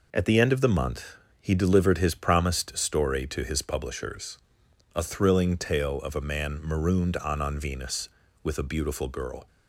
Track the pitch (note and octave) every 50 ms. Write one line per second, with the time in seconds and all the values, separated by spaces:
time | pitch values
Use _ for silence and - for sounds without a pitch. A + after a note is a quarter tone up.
0 | _ _ - A2 G2+ - A2 A2 A#2+ C3 C3+ C3 C3+ B2 G2+ D#2+ C2 B1 B1 -
1 | - - - - _ _ _ _ _ - G2 F2+ G2 F#2 F#2+ G2 F2 F#2+ F2+ E2
2 | F#2 E2+ - - - - F2 F2 F2 F2+ E2+ - - - - - - - - D#2
3 | D2 C2+ C2+ C2+ C2 C2 - C#2+ B1+ - D2+ - - - - C#2 B1+ B1 - -
4 | - - - - - - - _ _ _ _ _ _ _ _ _ _ _ _ E2+
5 | E2+ - - - G2+ F#2+ F#2 F#2 F2+ F2+ F2 E2+ - - E2 D2 C#2+ C#2 C#2 C2
6 | C#2 C#2+ D2+ D2+ C#2 D2 D2 D2 D2+ D2 D2 C#2+ D2 D#2+ D#2+ D#2 D#2 F2 F#2 F#2
7 | F2 F2+ F2 - - D2+ D2+ D2+ C#2+ C#2+ D2 C#2+ D2 C#2+ C2+ C2 C2 C2+ - -
8 | - - _ _ _ _ _ _ _ D2+ D2+ - C#2+ C2+ D2 D#2 D2 D2 C#2 -
9 | C#2 C2 C2+ C#2 B1+ B1+ B1+ C2 - _ _ _ _